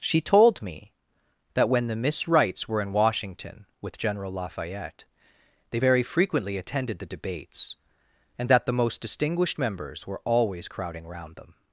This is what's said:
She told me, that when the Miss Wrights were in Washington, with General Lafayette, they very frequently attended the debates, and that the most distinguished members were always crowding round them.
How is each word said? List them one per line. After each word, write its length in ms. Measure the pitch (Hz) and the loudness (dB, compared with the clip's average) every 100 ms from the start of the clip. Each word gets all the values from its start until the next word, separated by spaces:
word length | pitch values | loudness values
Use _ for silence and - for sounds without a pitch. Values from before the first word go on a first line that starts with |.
She 160 | - 165 | 0 0
told 440 | - 202 226 - | 4 8 8 4
me, 300 | 98 76 - _ _ _ _ _ _ | -10 -10 -18 _ _ _ _ _ _
that 160 | - 113 | 0 4
when 160 | 123 | 2
the 100 | 120 | 2
Miss 320 | 110 127 - - | -2 0 0 4
Wrights 400 | 160 107 - - | 4 4 -2 -4
were 140 | 107 | -2
in 100 | 98 | 0
Washington, 760 | 98 110 - 101 90 - - 104 _ | 2 2 2 -8 -12 -14 -16 -20 _
with 180 | 98 - | -10 -4
General 320 | 107 101 98 | -4 -2 -6
Lafayette, 720 | 95 90 - 85 98 80 - - _ _ _ _ _ _ | -6 -6 -6 -8 -8 -10 -14 -20 _ _ _ _ _ _
they 80 | |
very 280 | 117 131 127 | 0 4 2
frequently 520 | 120 - 190 143 101 | 2 0 2 0 -2
attended 440 | 98 - 143 123 92 | -6 -4 -4 -4 -6
the 160 | 90 | -8
debates, 600 | 87 98 85 - - - - _ _ _ _ _ - | -8 -6 -6 -8 -8 -8 -10 _ _ _ _ _ -8
and 100 | 123 | 4
that 180 | 123 | 4
the 140 | - 123 | 4 2
most 220 | 120 - | 0 0
distinguished 580 | 120 - 151 175 180 - | -2 0 0 0 -2 0
members 480 | 123 95 71 76 - | -4 -4 -8 -6 -6
were 140 | 98 | -6
always 460 | - 117 110 87 - | 0 2 2 -2 -8
crowding 360 | - 90 82 | -8 -6 -8
round 300 | 82 85 80 | -10 -12 -12
them. 200 | 80 - _ _ | -14 -20 _ _